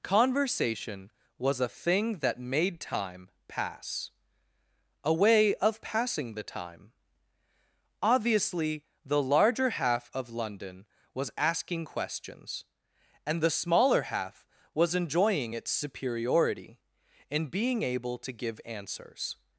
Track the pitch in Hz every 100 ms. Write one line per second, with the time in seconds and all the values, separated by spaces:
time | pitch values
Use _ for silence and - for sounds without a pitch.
0 | - 202 254 254 269 - 123 113 - 98
1 | 95 _ _ _ 131 127 123 - 165 190
2 | 226 185 131 120 123 139 190 175 - 117
3 | 95 90 92 _ - - 95 85 - -
4 | - _ _ _ _ _ _ _ _ _
5 | 151 160 208 226 214 - 208 214 - 214
6 | 247 - 123 107 104 104 87 85 98 _
7 | _ _ _ _ _ _ _ _ _ _
8 | 208 247 220 214 - 175 156 156 _ _
9 | 131 147 135 143 214 233 254 - 131 120
10 | - 135 120 117 110 98 98 92 101 _
11 | _ 127 135 - 151 165 - 170 160 -
12 | 101 - - 95 - - - _ _ _
13 | _ _ - 165 160 - 170 170 269 190
14 | 127 107 95 - _ _ _ 151 165 175
15 | 170 151 214 175 117 113 - - 143 -
16 | 131 117 117 160 139 101 95 123 _ _
17 | _ _ _ 151 151 180 240 240 135 127
18 | 123 120 - 113 117 107 - 110 101 -
19 | - - - - _